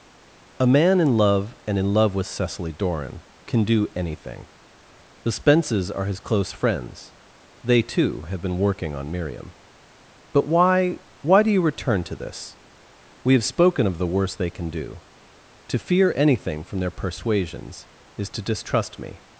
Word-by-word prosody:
"A 130 - +3
man 165 +9 +6
in 140 -9 +3
love 100 +1 +2
and 100 -2 -1
in 100 +1 0
love 110 -1 +3
with 95 -1 -2
Cecily 80 -1 -5
Doran 80 -5 -4 0.3
can 115 -2 +1
do 110 -1 +2
anything. 85 -4 -8 0.7
The 115 - -1
Spences 135 - +2
are 95 - -3
his 100 -1 -4
close 100 -2 -1
friends; 100 - -4 0.5
they 120 -1 +4
too - - -1
have 90 +3 -7
been 90 0 -3
working 95 -5 -1
on 70 +2 -8
Miriam." 85 -4 -8 0.8
"But 140 0 +3
why, 180 +2 +3 0.2
why 190 +7 +6
do 215 - +1
you 200 -3 +4
return 135 - 0
to - - -9
this? - - -10 0.7
We 130 +1 +5
have 125 -4 +4
spoken 175 - +3
of 90 -4 -2
the 90 - -1
worst 95 +2 -1
they 90 -3 -1
can 85 -1 -7
do. 80 -3 -9 0.7
To - - -1
fear 185 +1 +3
anything 125 - +1
from 95 +2 -7
their' 90 -1 -5
persuasions 95 0 -4 0.3
is 100 -1 -6
to 110 - -7
distrust 110 0 -2
me." - - -13
100 Hz, 165 wpm, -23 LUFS, 90-130 Hz, 0.8 s, man